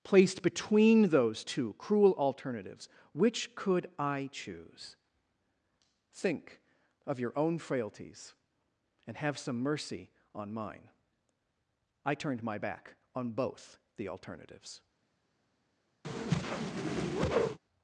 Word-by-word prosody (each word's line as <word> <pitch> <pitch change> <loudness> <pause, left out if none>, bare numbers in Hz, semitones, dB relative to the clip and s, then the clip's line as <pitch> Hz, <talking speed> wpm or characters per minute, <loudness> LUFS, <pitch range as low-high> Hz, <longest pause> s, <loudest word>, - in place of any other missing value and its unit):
Placed 190 -1 +7
between 215 +4 +7
those 115 -8 +3
two 105 -4 -4
cruel 205 -2 +6
alternatives, 135 -3 -4 0.2
which 235 +6 +2
could 185 -6 0
I 140 -1 -2
choose? 90 -11 -12 1.2
Think - - -4 0.5
of 145 -3 -4
your 120 +2 -4
own 165 +3 +1
frailties, 125 -9 -6 0.7
and 115 - -12
have 145 -2 -2
some 145 -5 -5
mercy 145 +2 -4 0.2
on 105 0 -9
mine. 110 -4 -9 1.1
I 140 +1 0
turned 140 -5 -4
my 110 -2 -4
back 105 - -8 0.2
on 125 -3 -5
both - - -6 0.2
the - - -7
alternatives. - - -14
145 Hz, 100 wpm, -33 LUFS, 115-180 Hz, 1.2 s, Placed